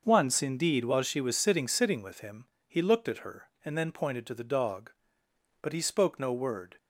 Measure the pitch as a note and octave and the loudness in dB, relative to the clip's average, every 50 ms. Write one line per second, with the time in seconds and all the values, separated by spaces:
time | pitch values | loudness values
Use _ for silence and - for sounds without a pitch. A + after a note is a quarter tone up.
0 | _ A3+ A3+ G#3 D3 B2+ - - C#3+ C3+ C3 B2+ E3 E3+ D3 B2+ A#2 A#2 C3 C3 | _ 6 6 6 6 4 0 0 0 -2 -2 0 2 2 2 2 2 2 2 2
1 | C3 - - D3+ C3 B2 A2+ - - G#3 F#3+ E3 C3 A#2+ - - B3 G#3 F3+ A#2 | 2 0 -2 -2 -2 0 0 2 2 2 2 2 0 -2 0 0 2 0 0 -4
2 | G2 F#2+ F#2+ - - G#2 G#2 A2 B2+ _ _ _ _ _ - E3+ E3+ F#3+ A3+ A3+ | -6 -12 -14 -14 -14 -14 -14 -16 -20 _ _ _ _ _ -2 -2 4 4 2 2
3 | A3+ - G#2+ - - F#2+ - - - _ _ _ _ D#3 D3 D#3+ D#3+ E3 - - | 2 -6 -6 -6 -8 -14 -14 -14 -20 _ _ _ _ -6 -4 -4 -4 -4 -4 -4
4 | E3+ C#3+ B2+ A#2+ A#2 - B2 G#2+ A#2+ A#2 C#3 C3+ B2+ G#2+ G2 F#2+ A2 - _ _ | -4 -2 -2 -4 -8 -8 -10 -10 -4 -2 0 0 0 -2 -4 -8 -12 -20 _ _
5 | _ _ _ _ _ _ _ _ _ _ _ _ - D#3 D3+ E3+ D#3 - - - | _ _ _ _ _ _ _ _ _ _ _ _ -8 -6 -6 -4 -4 -2 2 2
6 | G3 E3 - - C3+ B2+ B2 B2 C3 C3 A2+ F#2+ F2+ F2+ - - _ | 2 2 2 -2 -4 -4 -2 -2 -2 -4 -4 -4 -8 -14 -20 -20 _